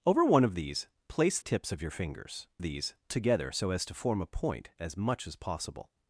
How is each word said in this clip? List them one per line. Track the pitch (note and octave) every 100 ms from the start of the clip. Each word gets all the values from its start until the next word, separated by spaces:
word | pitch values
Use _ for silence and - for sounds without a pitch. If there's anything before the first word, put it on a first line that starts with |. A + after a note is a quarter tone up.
Over | E3+ A#3+
one | E4 D3
of | A#2+
these | F2 D2 C#2+ - _ _
place | - E3+ -
tips | - G#2+ -
of | E2
your | D#2+
fingers, | - E2+ C#2 - - - -
these | E2+ C#2+ - _ _
together | B2+ A2+ A2+ C2+
so | - G2
as | F#2
to | -
form | - B2 G#2
a | F#2
point | - D#3+ C2+ - _
as | E2 F#2+
much | A2 B2 -
as |
possible. | - - E2 - - - _